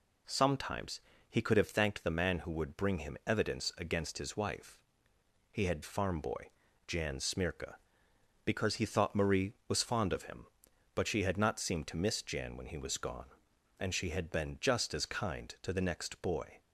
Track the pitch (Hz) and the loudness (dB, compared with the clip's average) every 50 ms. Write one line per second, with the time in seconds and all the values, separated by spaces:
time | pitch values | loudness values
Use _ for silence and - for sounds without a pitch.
0 | _ _ _ _ _ - - - 135 139 139 131 - - - 58 - - - - | _ _ _ _ _ -6 2 4 4 4 4 2 -2 -4 -4 -6 -6 -8 -12 -12
1 | _ - - - _ _ - 117 - - 110 104 92 - - 107 104 104 - - | _ -20 -20 -20 _ _ 0 0 4 6 6 6 6 6 4 2 2 2 2 -2
2 | - 85 82 80 87 92 90 85 - 90 80 80 78 71 - - 95 101 95 82 | -2 0 2 2 2 2 2 0 -2 -2 -2 -2 -2 -2 -2 0 2 2 2 0
3 | 73 76 67 - _ - 110 107 90 - 65 64 - - - - 87 82 90 85 | -2 -6 -8 -4 _ 0 2 2 2 0 0 -2 -4 -6 -6 -6 -4 -2 -2 -2
4 | 80 - - - 73 73 - 107 107 95 - - - - - - _ _ _ _ | -2 -4 -6 -6 -6 -4 -2 -2 -2 -2 -2 -6 -10 -18 -20 -20 _ _ _ _
5 | _ _ _ _ _ _ _ _ _ _ _ 113 101 90 85 76 - - - - | _ _ _ _ _ _ _ _ _ _ _ 0 2 2 0 -2 -4 -4 -2 0
6 | 101 95 90 78 - 60 - - - - _ _ _ _ _ _ _ - - 85 | 0 2 0 0 -2 -4 -6 -6 -8 -14 _ _ _ _ _ _ _ -4 -2 -2
7 | 80 73 67 65 - - - 98 90 82 - - - - - - _ _ _ _ | -2 -2 -4 -2 -4 -2 0 0 0 0 0 -4 -12 -12 -12 -20 _ _ _ _
8 | _ _ _ _ _ _ _ _ _ - 104 - 117 107 - - 113 - - 110 | _ _ _ _ _ _ _ _ _ -2 0 2 0 0 2 2 -2 2 4 4
9 | 101 - - 101 101 101 98 95 95 101 - _ _ _ 104 - - - 120 117 | 4 4 4 2 4 6 6 4 4 0 -4 _ _ _ 0 0 0 2 2 2
10 | 107 90 85 - - - - - - - _ _ - _ _ _ _ _ _ 104 | 2 2 0 -2 -4 -10 -14 -14 -16 -20 _ _ -20 _ _ _ _ _ _ 0
11 | 95 - - 110 92 95 87 98 107 110 - - - - 98 82 78 - - 82 | 0 2 2 2 2 2 2 4 2 2 2 0 -2 -2 -2 -2 -2 -4 -2 0
12 | 90 107 - - - - - 69 64 60 60 64 64 - - 73 65 65 - - | 2 2 0 0 -4 -4 -6 -4 -6 -6 -8 -10 -10 -8 -8 -8 -4 -4 -4 -4
13 | - 62 62 60 - - - _ _ _ _ _ _ _ _ - 98 95 90 - | -4 -6 -8 -8 -12 -16 -20 _ _ _ _ _ _ _ _ -4 -2 -2 -2 -2
14 | 98 87 80 92 85 82 - 82 78 71 71 69 - 139 123 117 - - - 78 | -2 -2 -2 -2 -4 -2 -2 -2 -2 -2 -6 0 2 2 2 2 0 -2 -2 -4
15 | - - - - - 92 67 62 58 - - _ - - 90 95 92 90 80 - | -4 -4 -4 -4 -2 -2 -4 -6 -8 -12 -14 _ -6 -2 0 2 2 2 0 -2
16 | - - - _ - 98 85 69 57 - - - _ _ | -6 -10 -10 _ -2 -2 -2 -2 -4 -8 -14 -20 _ _